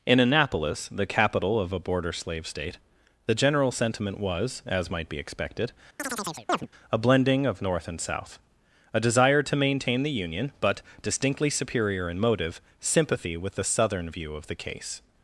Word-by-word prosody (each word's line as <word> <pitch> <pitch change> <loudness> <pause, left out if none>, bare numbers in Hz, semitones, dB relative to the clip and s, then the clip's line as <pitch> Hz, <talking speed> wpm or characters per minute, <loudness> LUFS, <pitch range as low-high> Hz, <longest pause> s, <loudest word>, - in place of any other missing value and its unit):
In 125 0 +7
Annapolis, 135 +3 +3
the - - -2
capital - - +3
of 90 - -3
a 95 - -2
border 85 0 -2
slave 80 -2 -6
state, - - -7 0.5
the 115 - +3
general 135 +2 +4
sentiment 110 -5 -2
was, 100 +6 -3
as 90 -2 -2
might 80 -1 -5
be 75 - -7
expected, 70 - -5 1.2
a 115 - +2
blending 130 +3 +5
of 105 -7 -1
North 90 -3 -2
and 85 -2 -8
South; - - -5 0.5
a 110 - +3
desire 125 +5 +6
to 140 - -1
maintain 135 -2 +2
the 150 - 0
Union, 115 - -3
but, - - +1 0.2
distinctly 140 +2 +1
superior 110 -11 -1
in 85 - -6
motive, 105 -7 0 0.2
sympathy 85 -2 +2
with 95 +4 -7
the 100 - -2
Southern 100 -6 +1
view 80 -2 -9
of 75 - -11
the - - -7
case. - - -8
110 Hz, 165 wpm, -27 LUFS, 90-130 Hz, 1.2 s, In